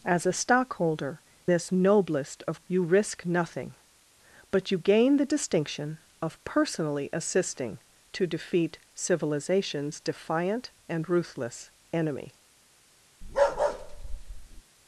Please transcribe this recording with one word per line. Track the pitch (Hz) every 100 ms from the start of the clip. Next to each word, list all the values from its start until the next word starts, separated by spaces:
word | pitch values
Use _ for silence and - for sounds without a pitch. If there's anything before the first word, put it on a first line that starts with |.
As | - 175
a | 185
stockholder | 180 - 247 254 - 170 156 139 160 _ _ -
this | 175 -
noblest | 185 185 208 170 151 135 - -
of | 160 _
you | 180
risk | 170 190 208 -
nothing, | 180 175 165 - 127 - _ _ _ _ - - -
but | 190 190
you | 190
gain | 196 214 254 285
the | 285
distinction | 302 - 180 147 - 147 160 _ _
of | 160 -
personally | - 294 302 - 156 143 143
assisting | 165 - 190 175 - 123 - _ _ _
to | - 180
defeat | 160 - 180 160 - _ -
Civilization's | - 175 151 147 - 190 190 147 143 -
defiant | - - - 160 180 226 - _ -
and | 165 160
ruthless | 175 165 - 120 - - _ _
enemy." | 165 156 135 - _ _ _ _ _ _ _ _ _ - - 571 - - - - - - - - - - - _ _